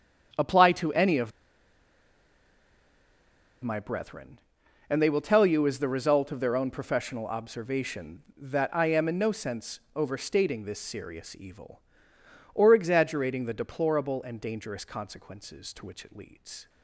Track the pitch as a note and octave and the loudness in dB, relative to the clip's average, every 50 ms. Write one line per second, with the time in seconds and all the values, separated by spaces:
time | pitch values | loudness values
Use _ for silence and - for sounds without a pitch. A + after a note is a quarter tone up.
0 | _ _ _ _ _ _ - - D3 - - F#3 F3+ F3+ F3 - F3 D#3 - D#3 | _ _ _ _ _ _ -2 -2 -2 4 8 8 8 8 6 2 -2 0 2 4
1 | F#3 G3+ E3 B2+ A#2+ A2 - _ _ _ _ _ _ _ _ _ _ _ _ _ | 4 4 4 2 0 -2 -6 _ _ _ _ _ _ _ _ _ _ _ _ _
2 | _ _ _ _ _ _ _ _ _ _ _ _ _ _ _ _ _ _ _ _ | _ _ _ _ _ _ _ _ _ _ _ _ _ _ _ _ _ _ _ _
3 | _ _ _ _ _ _ _ _ _ _ _ _ B2+ A#2+ G#2+ G#2 G2+ - A#2 F#2 | _ _ _ _ _ _ _ _ _ _ _ _ -6 -4 -4 -4 -4 -6 -6 -6
4 | - - - D#2 C2+ C2 - - _ _ _ _ _ _ _ _ _ _ C#3+ D3+ | -6 -10 -14 -16 -16 -16 -20 -20 _ _ _ _ _ _ _ _ _ _ 2 2
5 | D#3 D#3 C#3+ D3 C#3+ - G#3+ A3 G#3 F#3 D#3+ D3+ D3 C#3+ C3 B2 C#3+ C3 B2+ C3+ | 2 2 2 0 2 4 6 6 6 6 6 4 2 2 2 0 -2 -2 -2 0
6 | B2 D3+ D3 C#3+ C#3 - D3+ B2+ C3 B2 A#2 B2+ C3+ C3 - - C3 - C#3+ B2 | 4 4 4 4 4 0 -4 -2 0 0 0 0 -2 -2 -4 -8 -4 -2 -2 -2
7 | - - C3+ A#2 A2+ - A2+ A2+ A2+ A#2 - A#2+ A2 A#2+ C3+ C3+ B2 - - G2 | -2 -4 -8 -8 -6 -6 -6 -8 -8 -8 -10 -10 -8 -4 -4 -4 -4 -6 -8 -10
8 | E2+ D2+ E2+ - _ - _ - C#3+ C3 C3+ C#3 C3+ - - E3+ E3 D#3+ D#3+ D#3 | -12 -12 -16 -18 _ -20 _ -18 -12 -4 -2 -2 -2 0 0 0 2 4 2 2
9 | D#3 E3 E3+ F3+ G#3 A3 G3+ - - C#3+ A#2+ A2+ - - - - _ _ _ D3+ | 2 2 0 0 0 0 -2 -2 -4 -6 -6 -6 -8 -12 -14 -14 _ _ _ -4
10 | D#3 B2+ C3+ B2+ - - - G3+ G3 D#3+ C3 A2 G#2 G2 G#2 - - - - G#2 | -2 -2 -4 -6 -6 0 2 2 2 2 -2 -6 -6 -8 -8 -8 -8 -8 -8 -8
11 | - F2+ E2 E2 - - - - F#2+ F#2+ E2 - - - - _ _ _ _ _ | -10 -10 -12 -12 -14 -14 -16 -14 -14 -16 -14 -16 -18 -18 -20 _ _ _ _ _
12 | _ _ _ _ _ - - - - - - - G3+ A3 A3+ A3 F3 E3 F3+ E3 | _ _ _ _ _ -20 -20 -20 -20 -8 0 6 8 8 8 8 6 4 4 4
13 | D#3+ D3 - D3 C3+ C3 B2+ C3 B2 A#2 A2 G#2 A#2 - - - E3 D#3+ D#3 D3 | 4 4 0 -2 -2 0 -2 -2 -4 -4 -4 -4 -6 -6 -2 -2 0 2 2 0
14 | C3 C#3 C3+ C3 - B2+ A#2 G#2+ - A2+ A2+ G#2+ - G#2+ G2+ G2 - - - A2 | 0 -2 -4 -4 -6 -8 -10 -8 -6 -6 -8 -6 -8 -8 -10 -10 -10 -10 -8 -8
15 | G#2 - - - - - F#2+ G#2 - - D#2+ C#2+ - - - - - F#2 - - | -8 -8 -12 -18 -16 -16 -16 -16 -16 -16 -18 -14 -14 -14 -14 -12 -14 -14 -14 -14
16 | - - - G#2 - - - _ _ - - - - _ _ _ | -18 -18 -18 -18 -18 -18 -20 _ _ -16 -16 -16 -16 _ _ _